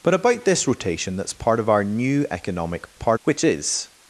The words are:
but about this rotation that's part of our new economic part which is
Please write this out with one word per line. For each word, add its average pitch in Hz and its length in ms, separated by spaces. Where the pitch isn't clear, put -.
but 170 120
about 214 300
this 185 220
rotation 95 480
that's 95 180
part 113 260
of 110 100
our 104 140
new 127 480
economic 87 680
part 113 280
which 156 220
is 82 460